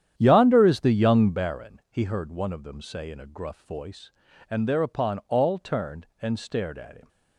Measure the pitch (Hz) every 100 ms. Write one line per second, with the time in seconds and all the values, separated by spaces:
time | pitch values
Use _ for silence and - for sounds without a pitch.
0 | _ _ 117 185 247 240 202 - 127 107
1 | 110 117 107 87 90 67 110 - _ -
2 | 104 107 78 85 98 85 71 71 - 87
3 | 80 76 71 76 82 - _ 78 82 -
4 | - _ _ _ _ 110 110 147 156 -
5 | 117 101 _ 120 147 190 - 120 78 80
6 | - _ 113 113 - 120 87 73 - -
7 | _ _ _